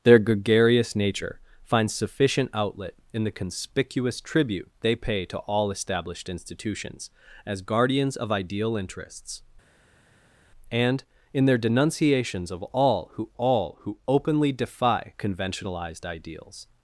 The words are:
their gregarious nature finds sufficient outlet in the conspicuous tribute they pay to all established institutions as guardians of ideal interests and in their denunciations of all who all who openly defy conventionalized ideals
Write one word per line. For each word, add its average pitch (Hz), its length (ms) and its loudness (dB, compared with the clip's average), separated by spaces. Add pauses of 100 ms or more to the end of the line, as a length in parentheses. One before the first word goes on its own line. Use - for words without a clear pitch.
their 120 140 12
gregarious 113 760 4
nature 101 440 -2 (240)
finds 110 300 2
sufficient 131 600 0
outlet 98 420 -4 (180)
in 110 120 -2
the 104 80 -2
conspicuous 123 880 -4
tribute 117 480 -2 (120)
they 113 140 2
pay 101 300 -4
to - 140 -8
all 104 340 -2
established 87 560 -6
institutions - 840 -8 (340)
as 98 180 -6
guardians 131 520 0
of 110 160 -6
ideal 101 460 -2
interests - 680 -10 (1300)
and 123 340 0 (280)
in 135 140 2
their 131 120 6
denunciations 120 960 2
of 87 100 -8 (120)
all 123 400 2
who 110 260 -6
all 113 420 0
who 104 260 -8
openly 143 460 2
defy 120 640 -2
conventionalized 90 880 -6
ideals 82 600 -12 (180)